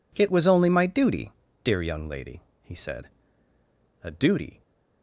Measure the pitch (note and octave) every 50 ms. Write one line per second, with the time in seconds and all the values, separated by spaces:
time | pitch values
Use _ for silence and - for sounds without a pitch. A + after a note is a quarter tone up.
0 | _ _ _ - G#3 G3 F#3 F3 D#3 F#3 F#3 F3+ F3 F3 F3+ F3 F3+ F3+ - C#4
1 | C#4 G#3+ A2+ C#2+ A1+ - _ _ _ _ _ _ _ B2 G#2 F2+ E2+ E2 D#2 D#2
2 | D#2 D#2 C#2+ C2+ B1+ C2+ B1+ - _ _ _ _ _ _ F2+ - - D2+ C2+ A#1+
3 | - - _ _ _ _ _ _ _ _ _ _ _ _ _ _ _ _ _ _
4 | - E2+ D#2+ - C3 D#3+ G3+ D#3 D#2 - - _ _ _ _ _ _ _ _ _